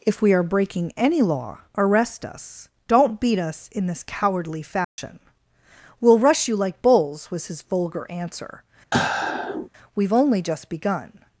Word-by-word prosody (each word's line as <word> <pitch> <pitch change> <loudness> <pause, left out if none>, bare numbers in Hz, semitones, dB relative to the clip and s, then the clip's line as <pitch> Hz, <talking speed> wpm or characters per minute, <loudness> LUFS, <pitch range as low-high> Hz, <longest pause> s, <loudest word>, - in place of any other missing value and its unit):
"If 215 -2 +1
we 210 -3 +5
are 180 - +4
breaking 180 -1 -2
any 280 +7 +3
law, 155 - -1 0.2
arrest 215 +3 +2
us! - - -12 0.2
Don't 235 -2 +5
beat 235 -4 +1
us 160 -3 -5
in 205 -3 -3
this 175 -2 -4
cowardly 175 -6 -3
fashion!" 180 +3 -6 0.8
"We'll 235 -1 +8
rush 300 +5 +4
you 230 - 0
like 195 -3 -3
bulls," 155 - +3
was 175 -4 -5
his 160 -5 -8
vulgar 175 -3 -4
answer, 175 -1 -9 1.3
"we've 200 -1 0
only 240 -3 +4
just 165 -3 -5
begun." 195 +4 -5
195 Hz, 145 wpm, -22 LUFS, 170-225 Hz, 1.3 s, We'll